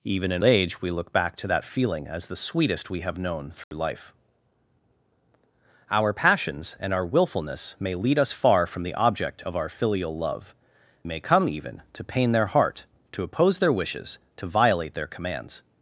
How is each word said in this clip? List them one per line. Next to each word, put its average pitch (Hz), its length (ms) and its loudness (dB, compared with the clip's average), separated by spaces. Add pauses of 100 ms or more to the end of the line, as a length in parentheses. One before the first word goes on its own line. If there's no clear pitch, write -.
Even 95 280 -2
in 90 120 0
age 101 380 4
we 90 100 -2
look 87 200 -4
back 87 260 2
to - 100 -8
that 87 180 0
feeling 85 420 -2
as 82 200 -8
the 92 100 -8
sweetest 120 540 -2
we 90 100 -4
have 90 180 -6
known 82 320 -4
through - 240 -18
life. 78 380 -6 (1800)
Our 104 220 2
passions 131 680 0
and 95 140 -2
our 92 120 0
willfulness 87 760 0
may 95 160 -2
lead 120 220 2
us 139 160 2
far 98 320 6
from 87 180 -6
the 85 120 -6
object 98 480 0
of 90 140 -6
our 78 120 -2
filial 92 480 -2
love; 80 380 -6 (500)
may 80 160 -8
come 175 280 4
even 67 340 -8 (100)
to - 100 -14
pain 123 300 0
their 110 140 4
heart, - 400 0 (260)
to 98 100 -4
oppose 175 360 2
their 170 140 4
wishes, - 460 -4 (160)
to - 120 -10
violate 90 480 2
their 76 120 -4
commands. 80 560 -8 (180)